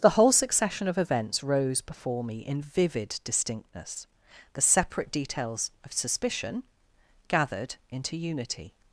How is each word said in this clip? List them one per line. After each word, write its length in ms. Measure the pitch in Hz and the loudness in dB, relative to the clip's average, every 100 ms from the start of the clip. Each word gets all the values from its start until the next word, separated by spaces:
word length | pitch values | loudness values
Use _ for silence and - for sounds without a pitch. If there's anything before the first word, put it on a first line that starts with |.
The 100 | 214 | 8
whole 200 | - 247 | 8 8
succession 560 | 254 254 - 208 - 190 | 6 4 0 0 -2 0
of 100 | 180 | 0
events 460 | 170 123 107 - | 2 0 0 -4
rose 380 | 139 139 135 131 | 0 2 2 -2
before 420 | - - 131 120 | -6 -8 -4 -4
me 160 | 120 110 | -4 -6
in 200 | - 143 | -4 -6
vivid 640 | 143 - 175 120 104 - | -2 0 2 0 -4 -8
distinctness; 840 | - - - 110 - 87 - - - _ _ - - | -4 -2 -2 -6 -10 -14 -12 -14 -16 _ _ -20 -14
the 80 | - | 0
separate 500 | - - 175 - - | 4 4 2 -4 -4
details 640 | 151 139 - 117 113 - _ | -4 -4 -4 -4 -4 -8 _
of 100 | - | -8
suspicion 720 | - 123 - 247 - - 233 - _ _ _ _ _ _ | -6 -4 -2 -2 -4 -6 -8 -12 _ _ _ _ _ _
gathered 480 | 170 147 95 123 - _ | 0 0 -4 -8 -12 _
into 260 | 127 135 160 | -10 -6 -6
unity. 580 | 170 151 117 - 82 _ _ | -4 -6 -6 -10 -12 _ _